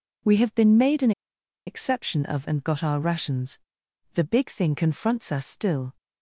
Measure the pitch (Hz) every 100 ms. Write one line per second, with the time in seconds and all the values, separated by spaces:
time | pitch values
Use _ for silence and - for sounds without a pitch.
0 | _ _ 208 208 233 - 214 220 262 294
1 | 247 202 _ _ _ _ - - - 254
2 | - 151 143 143 151 147 151 147 160 147
3 | 165 165 - 131 127 - _ _ _ _
4 | _ - 151 240 269 - 165 147 160 156
5 | 220 240 - 139 - - 202 143 131 _
6 | _ _